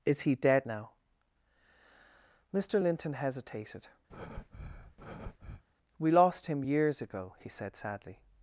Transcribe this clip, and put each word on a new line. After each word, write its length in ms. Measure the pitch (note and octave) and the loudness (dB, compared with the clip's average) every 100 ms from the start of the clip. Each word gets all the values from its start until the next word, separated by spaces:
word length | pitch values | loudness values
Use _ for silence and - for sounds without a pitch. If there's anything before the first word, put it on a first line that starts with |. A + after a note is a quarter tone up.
"Is 180 | - C#3+ | 2 2
he 120 | D#3 | 2
dead 340 | B2+ C#3 C3+ | 4 4 4
now?" 280 | A2+ G#2+ A2+ _ _ _ _ _ _ _ _ _ - - - - _ _ _ | 2 -8 -10 _ _ _ _ _ _ _ _ _ -20 -20 -20 -20 _ _ _
Mister 260 | G3 F#3+ G#3 | -4 2 2
Linton 360 | F3+ E3 D#3+ | 4 0 -4
hesitated. 760 | C3+ C#3 C3 - A2+ G#2+ G2+ - _ _ - - - - - - - - - - - - - - - _ _ _ _ | -4 -4 -4 -8 -10 -10 -14 -16 _ _ -16 -12 -12 -14 -16 -14 -14 -18 -20 -16 -12 -12 -14 -16 -16 _ _ _ _
"We 140 | D#3+ | 6
lost 360 | E3+ F3+ F3 - | 8 8 4 -4
him 180 | C#3+ | -4
years 360 | C3+ D3 D3+ C#3+ | 0 2 2 0
ago," 360 | A2+ G2 F#2 - | -6 -10 -10 -14
he 100 | - | -12
said 260 | - G2+ | -8 -8
sadly. 480 | - G#2+ G2+ - F#2 _ _ | -8 -8 -10 -12 -20 _ _